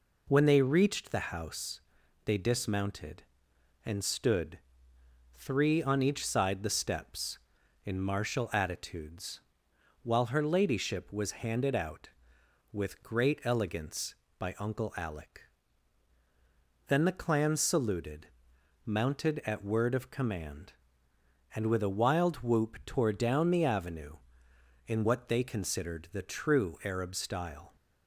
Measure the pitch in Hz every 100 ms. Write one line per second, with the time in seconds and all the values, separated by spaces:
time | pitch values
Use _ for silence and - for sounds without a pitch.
0 | _ _ - 139 147 143 131 160 202 -
1 | - 104 - 85 80 - - - _ _
2 | _ _ - 104 98 120 - 101 101 -
3 | 73 90 _ _ _ _ _ _ - 101
4 | - - 131 98 80 85 _ - - -
5 | - - - - - 135 151 160 135 139
6 | 135 143 - 120 95 98 104 - - 87
7 | - - - - _ _ _ _ - 95
8 | 98 98 107 - 117 107 90 87 - 85
9 | 78 85 - - _ _ _ _ _ _
10 | 120 117 117 151 151 180 196 104 - 95
11 | - 104 104 - 117 117 139 117 80 78
12 | - _ _ _ _ _ _ 104 98 -
13 | - 113 131 151 120 120 95 82 76 -
14 | - - _ _ 92 - 107 107 107 -
15 | 82 76 - - - _ _ _ _ _
16 | _ _ _ _ _ _ _ _ - 143
17 | 170 185 - 147 151 156 - 170 117 90
18 | 78 76 - _ _ _ _ _ - 104
19 | 127 143 160 147 - 107 98 110 120 127
20 | - - 127 92 78 73 92 _ _ _
21 | _ _ _ _ _ - 110 113 101 98
22 | 120 160 175 160 117 113 113 - - -
23 | 110 101 120 135 170 175 156 104 87 82
24 | 73 78 - - - - _ _ - 110
25 | 107 120 - 117 131 110 95 - 85 82
26 | 82 98 - - - 147 92 80 101 92
27 | 90 90 - 92 87 73 85 _ _ _